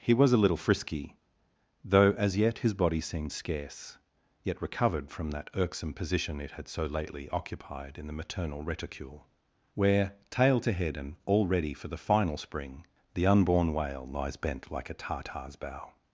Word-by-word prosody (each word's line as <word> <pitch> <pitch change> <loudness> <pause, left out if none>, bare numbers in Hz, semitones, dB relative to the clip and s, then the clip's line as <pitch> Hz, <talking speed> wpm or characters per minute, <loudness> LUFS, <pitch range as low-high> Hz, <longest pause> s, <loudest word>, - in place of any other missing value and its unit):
He 120 - +6
was 135 0 +7
a - - +8
little 100 -6 +5
frisky; 75 -2 -1 0.7
though 100 +1 +8
as 100 -2 +1
yet 115 +3 +2
his 115 - +4
body 85 -4 +2
seemed 75 -2 -5
scarce 70 -1 -7 0.4
yet - - -4
recovered 75 -2 0
from 80 -3 -6
that 75 0 -7
irksome 90 -4 -2
position 70 +1 -2
it 70 - -9
had - - -11
so 80 - -3
lately 75 -1 -6
occupied 70 -2 -7
in 75 - -10
the 75 - -8
maternal 80 -2 -6
reticule; 75 -2 -8 0.5
where, 100 0 +3 0.2
tail 130 0 +5
to 120 - +1
head, 85 -5 -2
and 70 0 -9
all 100 +1 +4
ready 85 -5 0
for - - -11
the - - -7
final 105 -8 +2
spring, 70 -3 -9 0.3
the 90 - +1
unborn 90 -5 +5
whale 70 -4 -3
lies 70 0 -5
bent - - -5
like - - -6
a - - -8
Tartar's - - -8
bow. - - -10
80 Hz, 175 wpm, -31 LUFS, 75-100 Hz, 0.7 s, a